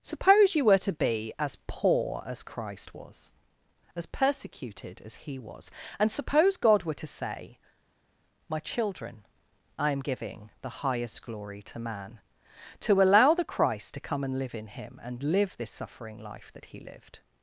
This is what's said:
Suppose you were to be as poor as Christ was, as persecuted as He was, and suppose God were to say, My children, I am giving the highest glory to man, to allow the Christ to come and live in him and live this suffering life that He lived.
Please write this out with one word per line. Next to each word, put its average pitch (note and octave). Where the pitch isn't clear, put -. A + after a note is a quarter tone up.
Suppose G4
you D4
were G3
to F#3+
be A2+
as D3
poor A2+
as B2+
Christ -
was, -
as F3
persecuted -
as -
He C3+
was, A2+
and G#3+
suppose E4
God G#3+
were D#3+
to -
say, A2
My D#3
children, B2
I D3
am C#3
giving A2
the -
highest A#2+
glory G#2
to -
man, A2
to G3
allow G#3+
the E4+
Christ B2
to -
come C#3
and C3+
live B2+
in A2
him A#2
and B2
live F#3
this A2
suffering A2
life G#2+
that -
He -
lived. -